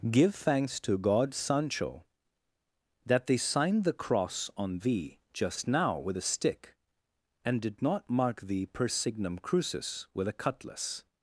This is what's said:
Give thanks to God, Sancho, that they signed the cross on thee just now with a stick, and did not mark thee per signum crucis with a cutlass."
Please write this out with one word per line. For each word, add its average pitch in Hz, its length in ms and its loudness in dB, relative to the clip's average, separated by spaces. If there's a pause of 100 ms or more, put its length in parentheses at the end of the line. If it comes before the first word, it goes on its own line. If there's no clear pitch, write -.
Give 147 240 6
thanks 139 460 0
to 101 180 2
God, 104 340 4
Sancho, 135 720 -2 (1000)
that 127 220 2
they 131 100 4
signed 185 460 2
the 175 100 2
cross - 640 0
on 95 220 -4
thee 95 400 -2 (120)
just - 360 -2
now 127 320 0
with 90 180 -4
a 92 60 -4
stick, - 560 -4 (680)
and 120 160 0
did 110 220 -4
not 175 260 -2
mark 123 300 0
thee 95 260 -2
per 123 220 -2
signum 104 520 -4
crucis - 760 -4
with 95 160 -2
a 107 40 -4
cutlass." - 680 -6 (200)